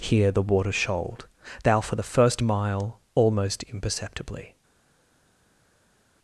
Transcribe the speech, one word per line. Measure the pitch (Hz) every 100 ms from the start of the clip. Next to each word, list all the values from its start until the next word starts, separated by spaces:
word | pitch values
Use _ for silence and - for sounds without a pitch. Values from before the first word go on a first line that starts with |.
Here | - 113 101
the | 98
water | 98 95 98
shoaled, | - - 90 - - - _ - -
thou | 120 107
for | - 107
the |
first | - - 123 -
mile | 113 104 104 98 104 - _
almost | - 110 107 98 -
imperceptibly. | - 101 104 - 98 - - 104 - _ _ _ _ _ _ _ _ _ _ _ _ _ _ _ _ _